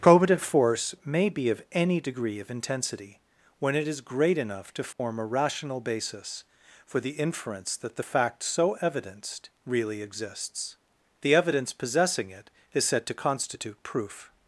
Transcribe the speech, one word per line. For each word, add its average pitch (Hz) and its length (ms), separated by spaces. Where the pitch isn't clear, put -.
Probative 175 380
force 117 560
may 170 240
be 131 220
of 104 100
any 175 280
degree 120 380
of 101 100
intensity. 120 720
When 139 160
it 151 120
is 147 140
great 151 380
enough 101 340
to - 100
form 113 360
a 110 60
rational 131 540
basis 110 640
for 135 120
the 127 120
inference 147 640
that - 200
the 120 60
fact 120 400
so 185 400
evidenced 110 680
really 110 360
exists, 101 760
the 143 140
evidence 156 380
possessing 127 580
it 95 180
is 139 120
said 120 220
to 123 60
constitute - 680
proof. - 480